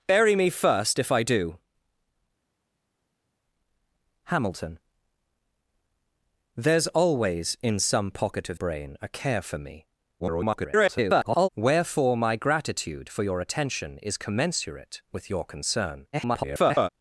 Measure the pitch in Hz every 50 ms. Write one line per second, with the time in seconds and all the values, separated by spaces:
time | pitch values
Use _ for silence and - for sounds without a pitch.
0 | _ - 190 208 226 214 208 190 185 175 - - - 170 123 98 107 - - -
1 | 127 - 135 113 117 - 123 104 87 82 78 - _ _ _ _ _ _ _ _
2 | _ _ _ _ _ _ _ _ _ _ _ _ _ _ _ _ _ _ _ _
3 | _ _ _ _ _ _ _ _ _ _ _ _ _ _ _ _ _ _ _ _
4 | _ _ _ _ _ - 175 160 117 98 82 - - 80 82 - _ _ _ _
5 | _ _ _ _ _ _ _ _ _ _ _ _ _ _ _ _ _ _ _ _
6 | _ _ _ _ _ _ _ _ _ _ _ 120 117 151 165 165 - - - 160
7 | 180 175 151 123 110 95 85 85 82 - - _ - 117 107 98 - - - 113
8 | 101 98 - - 110 98 - 101 - - 90 - 95 87 80 73 73 69 69 -
9 | - - - - - 139 123 98 - - - 76 71 67 69 80 _ _ _ _
10 | _ _ _ _ 85 92 82 85 - 110 107 - 92 71 - 214 208 185 - -
11 | 120 - - 151 110 - 120 165 185 190 _ 107 107 127 151 170 170 - - 160
12 | 135 123 123 113 117 113 113 110 - 139 151 156 - - 104 - - - 76 69
13 | 67 - - - 104 98 92 90 90 - - 156 147 131 - - - 73 69 -
14 | - 104 95 - - - 101 110 147 180 170 - - 165 147 139 - _ - -
15 | _ _ - 92 - - 101 87 78 - - 76 69 - - 120 101 82 71 69
16 | 69 _ - 151 - 120 120 - - - 143 - 180 135 120 139 110 90 _ _